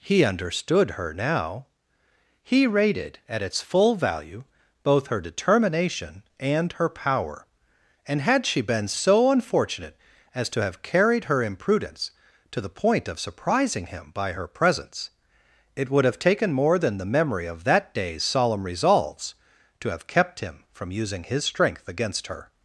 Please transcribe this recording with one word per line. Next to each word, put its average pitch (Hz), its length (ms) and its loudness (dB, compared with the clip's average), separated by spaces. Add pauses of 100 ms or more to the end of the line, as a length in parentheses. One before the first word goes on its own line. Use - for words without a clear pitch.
He 196 200 6
understood 98 680 0
her 85 220 -6
now. 107 540 -4 (760)
He 269 240 2
rated 202 540 0 (100)
at 110 140 -2
its - 180 -4
full 208 320 4
value 92 520 -2 (360)
both 143 260 4
her 107 140 0
determination 156 1000 0 (160)
and 156 340 0
her 165 160 0
power, 107 580 -2 (600)
and 143 140 -2
had 240 240 2
she - 160 -2
been 107 260 -2
so 220 420 4
unfortunate 165 680 0 (360)
as 123 140 -4
to 117 140 -2
have 95 240 -4
carried 220 400 2
her 135 180 0
imprudence 107 720 -2 (400)
to - 80 -4
the 95 100 -8
point 214 380 0
of 85 100 -8
surprising 208 680 -2
him 82 260 -14
by 98 200 -4
her 87 120 -8
presence, - 640 -2 (640)
it 131 160 -6
would 135 140 4
have 123 160 2
taken 196 320 2
more 147 260 2
than 123 200 0
the 98 180 -2
memory 120 300 0
of 85 180 -10
that 147 280 2
day's 85 300 -4
solemn 117 400 0
resolves 92 720 0 (460)
to 117 100 -4
have 85 160 -8
kept 180 320 0
him 80 340 -10
from 90 200 -10
using 98 320 -6
his 143 200 -4
strength - 460 -2
against 98 380 -6
her. 82 240 -12 (140)